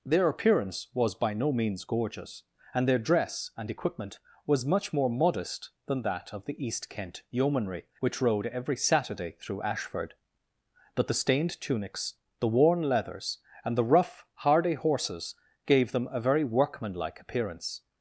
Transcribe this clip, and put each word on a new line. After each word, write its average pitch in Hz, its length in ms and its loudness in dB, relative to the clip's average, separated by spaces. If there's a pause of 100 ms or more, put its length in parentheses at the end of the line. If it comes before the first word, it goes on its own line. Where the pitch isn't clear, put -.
Their 170 240 4
appearance 127 640 2
was 117 180 2
by 107 220 0
no 131 160 2
means 113 320 0
gorgeous, - 600 -4 (300)
and 127 140 2
their 127 120 4
dress 117 580 0
and 113 140 -6
equipment - 480 -6 (260)
was 139 200 2
much 180 280 0
more 139 160 2
modest 120 640 -2 (160)
than 131 160 -2
that 95 320 -4
of 98 100 -10
the - 180 -6
East - 260 -6
Kent 92 420 -10
Yeomanry, 120 560 0 (120)
which 127 220 -2
rode 107 260 4
every 123 300 -4
Saturday 98 600 0
through 98 240 -6
Ashford; 98 500 -4 (800)
but - 140 0
the 113 100 0
stained 151 440 0
tunics, - 560 -4 (240)
the 120 60 2
worn 156 360 4
leathers, 107 560 -4 (260)
and 120 100 -2
the 117 100 2
rough 156 500 2
hardy 165 400 2
horses 127 580 -2 (320)
gave 131 280 4
them 127 160 -2
a 127 120 -4
very 139 220 2
workmanlike 110 760 -2
appearance. - 640 -6 (200)